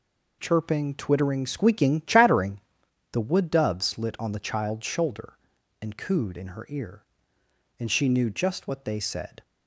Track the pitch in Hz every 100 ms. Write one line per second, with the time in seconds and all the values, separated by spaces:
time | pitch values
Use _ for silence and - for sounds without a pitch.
0 | _ _ _ _ - 170 - 151 147 139
1 | - 143 143 135 131 - 220 220 135 151
2 | - 226 233 120 98 101 _ _ _ _
3 | _ 120 110 180 165 165 131 90 - -
4 | 113 - 113 104 - 110 107 110 - -
5 | 165 104 - _ _ _ _ _ 110 -
6 | - 190 104 90 92 90 - 143 92 104
7 | _ _ _ _ _ _ _ _ 117 -
8 | 139 127 120 - 185 180 - 135 - 107
9 | - 90 - - _ _